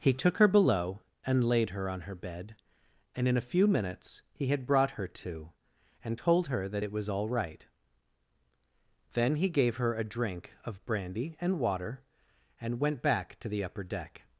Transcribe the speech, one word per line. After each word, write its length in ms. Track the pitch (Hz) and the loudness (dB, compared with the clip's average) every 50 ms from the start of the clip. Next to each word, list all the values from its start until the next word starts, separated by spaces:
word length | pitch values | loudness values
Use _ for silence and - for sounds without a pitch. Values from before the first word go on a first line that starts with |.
He 120 | - 143 127 | 2 2 0
took 240 | 131 - 180 175 | 4 2 0 4
her 100 | - 214 | 6 4
below 540 | 196 180 208 190 135 104 90 87 90 98 104 _ _ _ _ - | 6 8 6 6 6 4 4 2 -2 -4 -8 _ _ _ _ -2
and 200 | 131 131 131 120 | 0 2 2 4
laid 220 | 117 120 120 113 - | 4 4 2 2 0
her 180 | 104 101 95 | -2 -4 -4
on 140 | 95 92 95 | -4 -4 -6
her 140 | 82 98 95 | -6 -8 -10
bed, 400 | 87 - 90 85 87 98 110 110 _ _ _ _ _ _ _ _ _ _ _ _ | -8 -8 -8 -8 -8 -10 -12 -14 _ _ _ _ _ _ _ _ _ _ _ _
and 140 | - 123 | 0 0
in 100 | 127 123 | 2 2
a 140 | 127 120 - | 0 0 0
few 160 | - 175 196 | 2 4 4
minutes 560 | 214 185 123 98 92 92 - - - - - _ _ _ | 4 4 2 0 -2 -6 -8 -12 -14 -14 -14 _ _ _
he 140 | - 143 | -4 -2
had 180 | 127 143 135 127 | 0 0 -2 0
brought 260 | 123 143 135 135 131 | 2 4 4 4 2
her 160 | - - 98 | 0 -6 -6
to 440 | 87 _ - - 92 82 80 80 82 _ _ _ _ _ _ _ _ _ _ - | -6 _ -8 -8 -8 -8 -8 -10 -14 _ _ _ _ _ _ _ _ _ _ -6
and 140 | 120 113 | -6 -6
told 320 | - - 170 170 175 175 | -2 2 2 2 2 2
her 220 | 139 131 101 95 98 | 0 -2 -2 -2 -2
that 160 | 104 104 | -2 -2
it 100 | 104 101 | -2 -2
was 160 | 104 107 101 101 | -2 -4 -2 0
all 220 | 101 98 107 110 | 0 0 0 0
right. 360 | 123 120 95 80 78 - - _ _ _ _ _ _ _ _ _ _ _ _ _ _ _ _ _ _ _ _ _ _ _ _ _ _ _ _ _ - | 0 -2 -2 -4 -8 -16 -20 _ _ _ _ _ _ _ _ _ _ _ _ _ _ _ _ _ _ _ _ _ _ _ _ _ _ _ _ _ -2
Then 220 | 120 117 127 151 | 0 2 2 2
he 120 | 147 180 190 | 0 0 2
gave 280 | 151 147 127 120 113 | 2 2 2 2 2
her 180 | - 123 120 113 | 0 0 0 0
a 100 | 110 110 | 0 -4
drink 480 | 107 - 117 117 104 92 87 - - - _ - | -4 -2 -2 -2 -2 -2 -6 -10 -14 -20 _ -10
of 200 | 120 101 98 _ | -10 -10 -8 _
brandy 540 | - 113 101 95 90 92 107 131 165 160 - | -2 -2 -2 -2 -4 -4 -4 -4 -4 -6 -4
and 180 | 175 180 190 160 | -2 -2 0 0
water 440 | 123 104 95 90 90 101 131 - _ _ _ _ _ _ _ _ _ _ _ _ | 0 0 0 0 -4 -6 -8 -10 _ _ _ _ _ _ _ _ _ _ _ _
and 200 | 120 117 120 120 | -4 -4 -2 0
went 200 | 143 147 151 123 | 0 -2 -2 0
back 400 | - 151 120 98 90 _ - _ | 0 0 0 0 -2 _ -14 _
to 80 | - 110 | -6 -4
the 160 | 104 104 95 | -2 -2 -2
upper 200 | 90 _ 104 95 | -4 _ -8 -6
deck. 420 | 90 110 90 73 - _ - - _ _ | -4 -4 -6 -6 -8 _ -20 -20 _ _